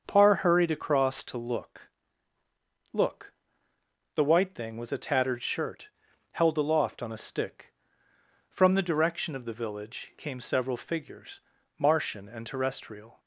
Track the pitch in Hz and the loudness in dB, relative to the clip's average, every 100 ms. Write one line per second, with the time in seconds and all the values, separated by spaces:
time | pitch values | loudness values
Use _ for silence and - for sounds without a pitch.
0 | - 202 208 190 175 175 170 151 - 143 | 4 6 6 6 4 4 2 -2 0 2
1 | 135 - - 120 120 113 - - - _ | 2 -2 -8 -8 -4 -4 -4 -20 -20 _
2 | _ _ _ _ _ _ _ _ _ 208 | _ _ _ _ _ _ _ _ _ 0
3 | 165 - - _ _ _ _ _ _ _ | 0 -2 -20 _ _ _ _ _ _ _
4 | _ - 143 170 190 - 113 113 117 131 | _ 0 4 4 2 -6 -8 -6 -6 -6
5 | - 135 127 120 - - 143 - - _ | 0 0 2 -2 -4 -4 -4 -8 -18 _
6 | _ _ _ - 165 151 147 156 131 - | _ _ _ 2 2 2 2 2 0 -2
7 | 113 110 - - 107 - - _ _ _ | -8 -6 -6 -4 -6 -8 -20 _ _ _
8 | _ _ _ _ _ - 185 190 180 151 | _ _ _ _ _ 2 4 4 0 0
9 | 160 170 - 135 117 110 113 104 107 - | 0 0 -6 -6 -8 -6 -4 -4 -8 -12
10 | - - 151 127 - 135 127 123 - 165 | -16 -12 -10 -8 -2 0 0 -6 -4 -6
11 | 139 104 104 - _ _ _ _ 143 160 | -6 -18 -18 -20 _ _ _ _ 2 2
12 | - 104 101 117 113 131 131 - - 104 | 0 -8 -12 -10 -8 -2 -2 -4 -10 -16
13 | 110 - | -16 -20